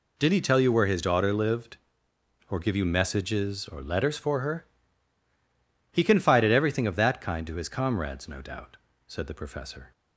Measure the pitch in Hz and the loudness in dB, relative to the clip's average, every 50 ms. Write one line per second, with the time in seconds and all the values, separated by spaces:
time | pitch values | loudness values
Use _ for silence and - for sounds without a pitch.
0 | _ _ _ _ 139 160 196 185 147 - 131 135 131 127 117 113 104 98 95 87 | _ _ _ _ 2 2 2 2 2 4 4 4 4 4 4 4 4 4 2 0
1 | 82 92 87 90 98 101 101 107 107 110 113 120 120 - - _ _ _ _ _ | 2 2 2 2 2 2 0 0 0 -2 -2 -4 -6 -16 -20 _ _ _ _ _
2 | _ _ _ _ _ _ _ _ _ _ 104 87 82 107 92 101 95 87 85 90 | _ _ _ _ _ _ _ _ _ _ -6 -2 -2 0 0 2 0 2 2 2
3 | 92 - - 104 92 - 107 104 101 101 101 95 - - - 71 69 73 85 - | 0 2 0 -2 -2 -2 -2 -2 -2 -4 -6 -10 -12 -12 -12 -12 -6 -2 -2 0
4 | 127 147 147 - - 147 147 131 131 147 156 165 - _ _ _ _ _ _ _ | 0 0 -4 -4 -4 -4 -4 -2 -4 -6 -8 -8 -12 _ _ _ _ _ _ _
5 | _ _ _ _ _ _ _ _ _ _ _ _ _ _ _ _ _ _ _ 175 | _ _ _ _ _ _ _ _ _ _ _ _ _ _ _ _ _ _ _ 0
6 | 165 - 214 190 - 156 135 120 110 104 113 135 156 151 - - 120 104 90 - | 4 4 4 4 6 6 6 6 6 6 4 4 2 0 -2 -2 -2 -2 0 2
7 | 110 123 - - - - 85 80 82 82 80 87 82 - - - 131 131 120 92 | 2 2 0 -2 -6 -6 -6 -6 -6 -6 -8 -8 -8 -8 -6 -4 -4 -2 -2 -2
8 | 78 71 69 69 - - 71 67 67 - 65 62 - _ - _ _ _ _ _ | -4 -6 -8 -12 -12 -14 -14 -14 -14 -14 -14 -14 -16 _ -20 _ _ _ _ _
9 | _ _ - - 78 73 76 - 76 71 - 69 69 - - 69 67 - _ _ | _ _ -10 -10 -8 -8 -10 -12 -12 -12 -10 -12 -12 -12 -16 -16 -20 -20 _ _
10 | _ _ _ | _ _ _